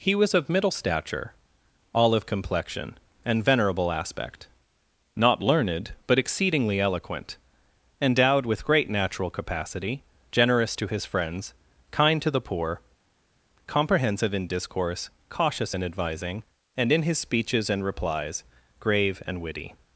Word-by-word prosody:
He 195 Hz, +1 st, +3 dB
was 205 Hz, 0 st, +3 dB
of 175 Hz, -5 st, +3 dB
middle 190 Hz, +3 st, +3 dB
stature, 80 Hz, -, -3 dB, 0.6 s
olive 115 Hz, -2 st, +4 dB
complexion, 100 Hz, -4 st, -4 dB, 0.3 s
and 115 Hz, -2 st, 0 dB
venerable 100 Hz, -9 st, +3 dB
aspect; 80 Hz, -2 st, -6 dB, 0.7 s
not -, -, +5 dB
learned 85 Hz, +5 st, +1 dB, 0.2 s
but 125 Hz, 0 st, +6 dB
exceedingly 130 Hz, -, +1 dB
eloquent, 95 Hz, -3 st, -3 dB, 0.6 s
endowed 130 Hz, 0 st, +5 dB
with 110 Hz, -2 st, -1 dB
great 150 Hz, -1 st, +4 dB
natural 100 Hz, -3 st, -1 dB
capacity, 130 Hz, +4 st, -6 dB, 0.3 s
generous 120 Hz, -1 st, +4 dB
to 105 Hz, -, -3 dB
his 105 Hz, 0 st, -4 dB
friends, 90 Hz, 0 st, -4 dB, 0.4 s
kind 155 Hz, 0 st, +4 dB
to 155 Hz, -, +1 dB
the 130 Hz, -4 st, -1 dB
poor, 85 Hz, -2 st, -4 dB, 0.9 s
comprehensive 110 Hz, -8 st, +1 dB
in 95 Hz, -3 st, -2 dB
discourse, 90 Hz, 0 st, -4 dB, 0.2 s
cautious -, -, -1 dB
in 95 Hz, -, -3 dB
advising, 90 Hz, +3 st, -5 dB, 0.3 s
and 125 Hz, 0 st, +2 dB
in 160 Hz, +1 st, +4 dB
his 165 Hz, -1 st, +1 dB
speeches 115 Hz, -3 st, 0 dB
and 100 Hz, -1 st, 0 dB
replies, 95 Hz, 0 st, -4 dB, 0.3 s
grave 100 Hz, -3 st, +1 dB
and 90 Hz, -1 st, -5 dB
witty. 80 Hz, -2 st, -9 dB
110 Hz, 130 wpm, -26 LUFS, 95-130 Hz, 0.9 s, but